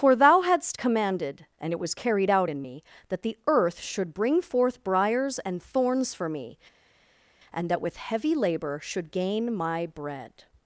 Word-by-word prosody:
For 270 -2 +8
thou 290 +8 +9
hadst 355 -2 +1
commanded, 195 - -1
and 160 +3 -4
it 170 - -4
was 170 -1 -2
carried 205 -5 +1
out 190 -3 +4
in 145 -4 -5
me, 135 +2 -12 0.3
that 185 -1 -4
the 225 -1 -4
earth 175 - +3
should 185 -5 -4
bring 250 - +2
forth 250 -6 0
briars 220 +8 +1
and 180 -3 -5
thorns 255 +1 0
for 175 - -5
me, 150 -4 -8 0.9
and 170 +1 -4
that 175 -1 0
with 170 - -4
heavy 245 +8 -1
labor 160 - -1
should 175 -5 -6
gain 215 +5 -1
my 165 -1 -2
bread. 145 -6 -12
190 Hz, 175 wpm, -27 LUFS, 165-250 Hz, 0.9 s, thou